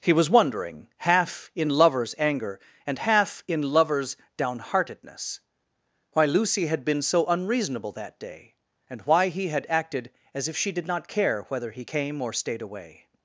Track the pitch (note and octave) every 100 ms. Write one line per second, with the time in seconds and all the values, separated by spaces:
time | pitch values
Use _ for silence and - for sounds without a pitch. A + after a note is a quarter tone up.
0 | - D#3+ D#3 A#3 D#3+ G#2+ F2 D#2 - _
1 | E3+ F3+ F3 - - - D#3 C#3+ E3 C3
2 | A2+ - D3+ C#3+ G#2+ G2 - _ - C3
3 | A3 G#3+ G3+ - - D#3+ C#3+ D3+ D#3 C#3+
4 | C3 - _ - C3 B2 - F#3+ E3+ G#2+
5 | - - - - _ _ _ _ _ _
6 | _ D#3 D3+ E3 A3+ - D#3+ D3+ C3 D3
7 | C#3 F3 D#3+ F3 F#3 B3 F3 A#2+ G#2 G#2
8 | G2+ _ G2+ - - _ _ _ _ B2
9 | G#2 E3 F#3 E3 F#3 D3+ - D#3+ D#3 C3+
10 | A#2+ _ _ C#3 C3+ - G#3 F3 E3 F3
11 | - G#3 F3 G#2+ - C3 A#2 G#2+ A#2+ D3+
12 | C#3+ D3 A#2+ G#2 - A2+ G#2+ G2+ E2+ -
13 | _ _